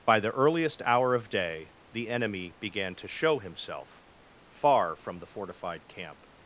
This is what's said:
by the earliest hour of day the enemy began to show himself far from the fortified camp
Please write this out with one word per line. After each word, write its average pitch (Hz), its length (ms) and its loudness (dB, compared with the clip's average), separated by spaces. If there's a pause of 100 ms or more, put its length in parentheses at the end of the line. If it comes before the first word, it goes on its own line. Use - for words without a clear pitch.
by 110 140 6
the 107 120 0
earliest 156 500 2
hour 123 320 4
of 117 160 -2
day 82 440 -4 (180)
the 113 180 -6
enemy 104 500 -2
began 95 360 -4
to - 120 -14
show 156 320 0
himself 82 640 -12 (460)
far 107 460 4
from 90 240 -10
the 85 80 -14
fortified 90 600 -10
camp 78 380 -16 (200)